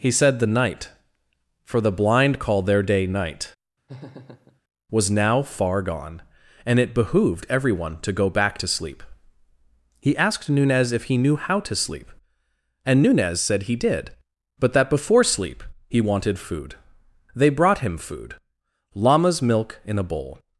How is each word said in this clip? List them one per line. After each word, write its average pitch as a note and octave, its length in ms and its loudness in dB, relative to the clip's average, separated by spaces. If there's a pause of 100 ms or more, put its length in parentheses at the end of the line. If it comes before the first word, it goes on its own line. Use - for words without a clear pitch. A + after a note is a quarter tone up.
He C3+ 80 2
said C3 300 2
the A#2 80 2
night, A2 420 -2 (720)
for - 160 -2
the G#2+ 120 2
blind A#2 480 2
call G2+ 240 0
their G2+ 180 2
day G2 240 2
night, F#2 480 -6 (1400)
was G#2 200 0
now G#2+ 320 2
far G2 400 -2
gone, D#2+ 400 -8 (420)
and A#2+ 140 2
it A#2+ 160 0
behooved A#2 560 0
everyone F#2 500 -2
to G2+ 200 -4
go G2 100 2
back G2+ 280 0
to F#2 100 -8
sleep. - 340 -8 (1000)
He C3+ 160 0
asked F#3 320 -2
Nunez C3+ 440 2
if A#2 180 -4
he C3 80 2
knew C#3 160 2
how F3+ 240 -4
to G#3 160 -6
sleep, - 380 -8 (720)
and C3+ 200 4
Nunez A#2 380 2
said G2 240 -2
he A#2+ 140 -4
did, B2+ 420 -4 (420)
but B2+ 140 2
that C3+ 160 4
before G#3+ 340 2
sleep D#2+ 400 -4 (240)
he A#2+ 140 2
wanted G2+ 380 0
food. C#2+ 380 -10 (580)
They C#3+ 160 4
brought E3+ 300 0
him F2 180 -4
food, A#1 380 -14 (580)
llama's D3+ 480 2
milk A2+ 420 0
in G#2 140 -4
a F2+ 100 -4
bowl C#2 320 -8 (180)